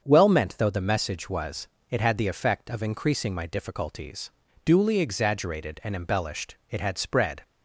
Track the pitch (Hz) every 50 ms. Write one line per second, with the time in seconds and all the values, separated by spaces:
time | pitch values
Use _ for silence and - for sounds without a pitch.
0 | _ 139 143 156 190 214 190 151 101 87 - - 113 104 95 101 92 95 107 107
1 | - - 95 85 - - 95 85 76 76 78 - - _ _ _ _ _ 123 110
2 | 113 117 110 101 110 95 87 - - 123 101 - _ - 117 104 110 107 110 -
3 | - 151 143 - - 107 95 87 82 82 - 101 - - - - 82 78 - -
4 | 76 67 - - - - _ _ _ _ _ _ _ - 165 185 208 220 220 202
5 | 170 117 95 - 110 104 107 - - 90 80 78 76 78 78 - - 110 101 90
6 | 87 - 101 95 85 78 - - - - - _ _ _ - 92 101 101 95 -
7 | - - - 131 107 82 69 - - _ _ _